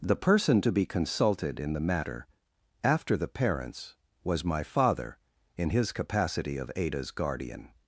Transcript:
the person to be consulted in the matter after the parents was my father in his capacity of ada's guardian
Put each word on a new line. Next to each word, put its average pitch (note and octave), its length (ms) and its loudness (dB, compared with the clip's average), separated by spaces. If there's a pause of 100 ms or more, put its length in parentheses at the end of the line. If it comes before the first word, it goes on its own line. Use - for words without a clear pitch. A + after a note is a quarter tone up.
the F#2+ 120 2
person F3+ 460 4
to A#2 100 2
be F#2+ 160 2
consulted F2 720 0
in D2 140 -2
the D#2 60 -2
matter D2+ 460 -2 (580)
after C3+ 320 2
the D#2+ 120 -2
parents C#2+ 680 -4 (280)
was E2+ 200 0
my D#2 200 0
father G#2 560 0 (380)
in E2+ 140 0
his A2 220 0
capacity E2 640 -2
of C2 220 -6
ada's D2+ 340 -4
guardian B1 640 -6 (140)